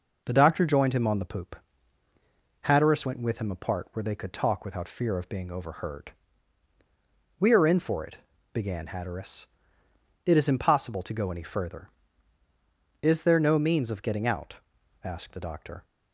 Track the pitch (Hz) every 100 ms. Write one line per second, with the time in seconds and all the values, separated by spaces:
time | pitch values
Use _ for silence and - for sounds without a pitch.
0 | _ _ - 123 147 - 170 143 135 123
1 | 113 104 92 98 85 - _ _ _ _
2 | _ _ _ _ _ _ - 143 151 147
3 | 131 127 117 - 110 90 - 95 - 113
4 | 104 104 98 - 127 101 101 92 87 -
5 | 120 92 90 98 90 87 85 - 85 73
6 | - _ _ _ _ _ _ _ _ _
7 | _ _ _ _ 208 226 160 180 - 90
8 | 78 - _ _ _ 120 101 87 80 92
9 | 90 87 95 - - _ _ _ _ _
10 | _ _ - 156 147 131 - 147 - 101
11 | - 113 95 87 80 107 87 80 - _
12 | _ _ _ _ _ _ _ _ _ _
13 | 151 160 175 165 151 156 151 165 113 101
14 | - 104 117 87 73 - _ _ _ _
15 | 98 85 - 90 85 78 - 80 _ _
16 | _